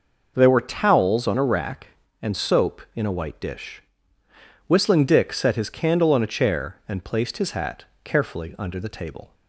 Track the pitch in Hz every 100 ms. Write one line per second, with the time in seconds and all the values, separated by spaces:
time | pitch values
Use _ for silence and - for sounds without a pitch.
0 | _ _ _ - 127 127 - - 208 156
1 | 95 113 120 107 139 92 69 - - _
2 | _ _ 113 101 - 170 90 - - -
3 | 107 90 78 - 82 - - - _ _
4 | _ _ _ - - _ _ 180 - 175
5 | 139 156 98 - 131 110 104 - 160 170
6 | 165 135 110 - 120 80 67 - - 95
7 | - 110 117 - 190 98 73 - - _
8 | - 151 - - 82 - 95 90 - -
9 | 82 - - _